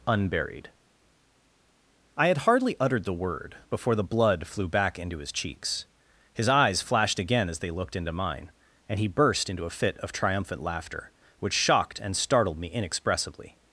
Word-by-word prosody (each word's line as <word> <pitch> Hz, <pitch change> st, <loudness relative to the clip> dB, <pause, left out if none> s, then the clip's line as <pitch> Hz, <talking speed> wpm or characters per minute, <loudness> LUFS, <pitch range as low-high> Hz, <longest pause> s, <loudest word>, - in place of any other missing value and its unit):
"Unburied." 100 Hz, -6 st, -1 dB, 1.5 s
I 165 Hz, +4 st, +5 dB
had 180 Hz, -, +3 dB
hardly 240 Hz, -1 st, +4 dB
uttered 130 Hz, -5 st, +2 dB
the 95 Hz, -, -3 dB
word 90 Hz, 0 st, -6 dB
before 115 Hz, -3 st, 0 dB
the 105 Hz, -4 st, -2 dB
blood 115 Hz, -1 st, +3 dB
flew 95 Hz, -4 st, -5 dB
back 95 Hz, 0 st, +1 dB
into 85 Hz, -2 st, -8 dB
his 70 Hz, -, -8 dB
cheeks; -, -, -3 dB, 0.5 s
his 115 Hz, 0 st, -2 dB
eyes 130 Hz, -10 st, +6 dB
flashed 105 Hz, -1 st, +2 dB
again 105 Hz, 0 st, +1 dB
as 80 Hz, -1 st, -6 dB
they 90 Hz, -1 st, -5 dB
looked 90 Hz, +3 st, -6 dB
into 85 Hz, -2 st, -5 dB
mine, 85 Hz, -5 st, -5 dB, 0.4 s
and 105 Hz, 0 st, -3 dB
he 105 Hz, -, +1 dB
burst 145 Hz, +1 st, +3 dB
into 90 Hz, -3 st, -6 dB
a 85 Hz, -, -7 dB
fit -, -, -1 dB
of -, -, -9 dB
triumphant 100 Hz, -1 st, -2 dB
laughter, 85 Hz, -1 st, -7 dB, 0.3 s
which -, -, -3 dB
shocked -, -, +4 dB
and 100 Hz, -2 st, -6 dB
startled 80 Hz, -, +3 dB
me 85 Hz, 0 st, -8 dB
inexpressibly. 110 Hz, -5 st, -3 dB
100 Hz, 170 wpm, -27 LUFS, 85-115 Hz, 1.5 s, eyes